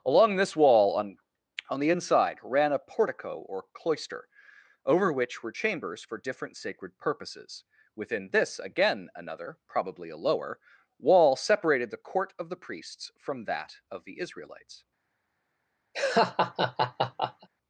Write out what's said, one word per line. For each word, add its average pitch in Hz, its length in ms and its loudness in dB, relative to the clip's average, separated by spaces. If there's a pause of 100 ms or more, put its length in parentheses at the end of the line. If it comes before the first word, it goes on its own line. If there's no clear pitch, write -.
Along 196 320 6
this 190 200 0
wall, 110 420 6
on 101 200 -4 (520)
on 135 100 -2
the 147 120 2
inside, 143 520 2
ran 139 300 2
a 135 80 0
portico - 600 -4
or 95 340 -10
cloister, - 560 -6 (560)
over 175 260 4
which 123 320 -2
were 113 80 -6
chambers 147 540 -4
for 107 160 -10
different - 360 -10
sacred - 440 -12
purposes. - 640 -8 (320)
Within 101 340 -6
this - 300 0
again 104 560 -2
another, 85 500 -12
probably 90 440 -6
a 78 80 -12
lower, 87 420 -4 (400)
wall 147 360 6
separated 143 540 0
the - 140 -14
court 185 340 -4
of 170 100 -10
the 175 80 -12
priests - 640 -16
from 127 280 -8
that 80 320 -8 (120)
of 90 140 -12
the - 160 -16
Israelites. - 680 -14 (2750)